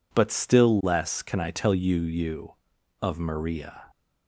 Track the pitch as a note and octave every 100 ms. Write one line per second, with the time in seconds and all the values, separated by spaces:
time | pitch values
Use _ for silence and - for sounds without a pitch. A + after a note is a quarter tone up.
0 | _ - G#2+ - - B2 A#2+ G#2+ F#2 E2+
1 | E2 - - F#2+ E2 - A2 F#2 F#2 F2
2 | E2 E2 D#2+ D#2 - _ _ _ _ _
3 | - E2 E2 D#2 D#2+ E2 - - - _
4 | _ _